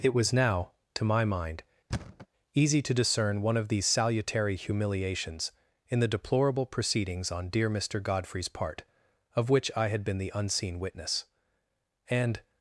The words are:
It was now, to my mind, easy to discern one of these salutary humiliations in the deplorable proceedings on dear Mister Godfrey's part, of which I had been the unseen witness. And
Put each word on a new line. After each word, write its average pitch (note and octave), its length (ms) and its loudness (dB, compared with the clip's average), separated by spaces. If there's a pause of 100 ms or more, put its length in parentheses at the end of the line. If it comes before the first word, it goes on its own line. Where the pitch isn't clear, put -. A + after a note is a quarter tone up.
It C3 140 4
was A#2 180 4
now, A2+ 380 2 (240)
to A2 100 -2
my A2 200 4
mind, E2+ 380 -2 (920)
easy D3 280 4
to C3 120 -2
discern G#2+ 480 2
one A2+ 140 2
of G#2+ 140 0
these G2+ 160 2
salutary A2 720 0
humiliations F#2+ 960 -4 (340)
in A#2+ 120 2
the A#2 100 4
deplorable C3 560 0
proceedings F#2 680 -2
on F2+ 180 -6
dear A2 200 2
Mister G#2 320 -2
Godfrey's F#2+ 480 -2
part, - 340 -6 (500)
of A#2+ 160 0
which C3+ 260 2
I A2 120 2
had G#2 160 -2
been G2 140 -2
the F#2+ 180 -4
unseen G2 420 -2
witness. F2 480 -6 (840)
And B2 320 0 (180)